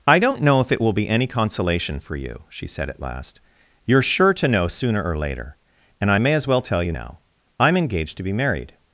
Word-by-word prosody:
"I 145 +4 +8
don't 265 +5 +1
know 140 -2 +5
if 125 - -4
it - - +1
will 110 -1 +2
be 105 +1 -2
any 115 +4 +1
consolation 90 - -2
for - - -11
you," 65 -4 -11
she - - -11
said - - -4
at - - -13
last; 65 -1 -10 0.5
"you're 130 +3 +5
sure 185 +9 +5
to 175 -5 0
know 105 -9 +2
sooner 105 +2 0
or 85 -3 -4
later, 70 -5 -8 0.4
and 100 0 +1
I 100 - +4
may 135 +8 +3
as 145 -3 +1
well 130 -1 +2
tell 85 - -2
you 85 -1 -3
now. - - -11 0.4
I'm 150 +8 +5
engaged 90 - -2
to - - -8
be 95 +1 -5
married." 115 - -3
110 Hz, 235 wpm, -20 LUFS, 85-135 Hz, 0.5 s, I